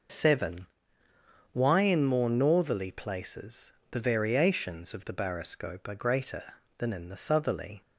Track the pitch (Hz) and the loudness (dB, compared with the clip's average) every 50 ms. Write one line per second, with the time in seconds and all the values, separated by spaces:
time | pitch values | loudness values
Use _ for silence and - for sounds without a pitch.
0 | _ - - - - 156 147 123 - 85 85 87 92 _ _ _ _ _ _ _ | _ -10 -8 4 4 6 6 6 2 -4 -4 -8 -14 _ _ _ _ _ _ _
1 | _ _ _ _ _ _ _ - _ _ _ 127 127 139 160 185 202 202 185 160 | _ _ _ _ _ _ _ -20 _ _ _ 2 4 4 6 4 4 4 4 4
2 | 143 135 127 123 123 117 117 120 135 147 165 180 165 143 120 98 95 95 - - | 4 4 4 2 2 2 2 2 4 4 4 4 4 2 -2 -2 -2 -6 -8 -8
3 | - 107 98 92 98 - - 87 90 110 - - - - _ _ _ _ - 123 | -6 -6 -6 -6 -6 -8 -10 -10 -12 -14 -14 -16 -18 -20 _ _ _ _ -8 -2
4 | 110 123 117 110 107 110 117 135 160 196 185 - - 92 85 82 85 - - 98 | 0 0 2 2 2 2 2 4 4 4 2 0 -4 -6 -8 -10 -10 -10 -10 -10
5 | - - 95 - 101 92 90 85 82 - - _ - 87 87 98 _ 104 104 101 | -8 -8 -6 -4 -4 -2 -4 -4 -6 -8 -10 _ -8 -10 -10 -10 _ -12 -10 -2
6 | - 120 127 135 127 - - - - - - - _ _ _ - 123 117 104 87 | 0 0 0 0 -2 -6 -10 -10 -10 -12 -20 -20 _ _ _ -6 -4 -4 -4 -4
7 | 85 87 95 - - - 151 156 151 - 98 80 82 85 113 104 _ _ _ | -6 -8 -8 -8 0 2 2 2 2 0 -4 -4 -6 -10 -12 -16 _ _ _